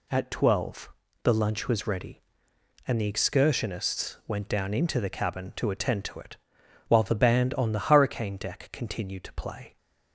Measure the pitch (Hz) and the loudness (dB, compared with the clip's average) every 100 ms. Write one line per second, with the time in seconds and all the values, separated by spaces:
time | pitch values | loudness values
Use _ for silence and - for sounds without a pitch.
0 | _ 135 - - 131 98 92 - - - | _ -2 -2 2 4 4 -2 -10 -18 -20
1 | _ _ - 110 107 107 - 110 - 92 | _ _ 2 2 0 -2 -2 -2 -2 -4
2 | - - _ _ _ _ _ _ - 117 | -6 -16 _ _ _ _ _ _ -4 0
3 | 104 104 - 139 147 135 107 90 - - | 0 0 0 4 2 2 -4 -4 -6 -6
4 | - - - 104 101 101 95 107 165 127 | -8 -10 -6 -6 -2 -2 0 0 0 0
5 | 98 - 95 92 90 - 110 95 - 104 | -4 -2 -4 -4 -10 -4 -4 -2 -2 -2
6 | - - - - _ _ _ _ _ 113 | -4 -12 -16 -20 _ _ _ _ _ 4
7 | 107 107 120 120 123 - 113 107 - 151 | 4 4 4 4 2 0 0 0 6 6
8 | 135 - 104 98 95 - - - 113 - | 6 0 -6 -6 -8 -10 -14 -8 -6 -4
9 | 98 95 - - - 92 - _ _ _ | -6 -8 -8 -8 -8 -10 -16 _ _ _
10 | _ | _